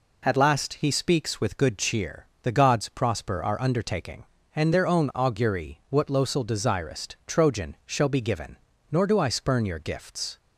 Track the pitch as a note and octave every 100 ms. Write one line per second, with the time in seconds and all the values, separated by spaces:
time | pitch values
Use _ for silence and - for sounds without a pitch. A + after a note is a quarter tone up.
0 | _ _ C#3 B2+ C#3+ C#3+ - - D3 -
1 | - E3+ - - A2 - C3+ G2+ - A2+
2 | F2 - - _ B2+ A2+ C#3 A2+ - -
3 | B2 G#2+ - F2+ - G#2 C3 A#2+ - F2
4 | - D2 - _ _ D3+ D#3 F3 D#3+ F3
5 | C#3+ - C3 G#2+ A#2 F#2+ D2 C#2 _ C#3
6 | D3 C3+ C3 D3 A2+ G#2+ A#2 F#2+ D#2+ -
7 | - - - - D#3+ G#2 D#2 - - -
8 | C#3+ C3+ A2 F2 C2+ C2+ _ _ _ D#3
9 | F#3+ G#3 C#3 - - B2+ G#2 E2 D#2 D2
10 | - - - - _